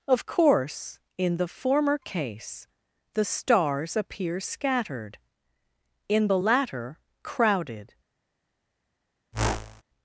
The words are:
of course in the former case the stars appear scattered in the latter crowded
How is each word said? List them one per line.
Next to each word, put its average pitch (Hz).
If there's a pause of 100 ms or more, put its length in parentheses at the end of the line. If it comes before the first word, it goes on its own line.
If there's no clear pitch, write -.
of 262
course 202 (180)
in 175
the 175
former 285
case - (460)
the 214
stars 160
appear 185
scattered 190 (880)
in 208
the 190
latter 185 (240)
crowded 170 (2000)